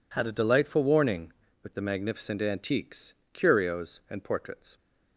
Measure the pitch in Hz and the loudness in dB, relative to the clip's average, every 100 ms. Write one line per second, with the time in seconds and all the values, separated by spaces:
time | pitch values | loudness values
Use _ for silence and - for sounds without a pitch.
0 | _ - 117 110 110 131 147 156 135 156 | _ -4 -2 0 4 4 4 0 4 4
1 | 135 90 82 _ _ _ - - 101 95 | 4 0 -8 _ _ _ -12 -6 -4 -2
2 | 101 104 - 104 104 98 - 131 - - | -4 -6 -8 -4 -2 -2 -2 -4 -4 -16
3 | - _ _ - 180 117 90 87 82 - | -18 _ _ 0 4 4 2 -4 -8 -14
4 | _ 101 - 107 - - - - _ _ | _ -12 -4 -6 -6 -16 -16 -20 _ _
5 | _ | _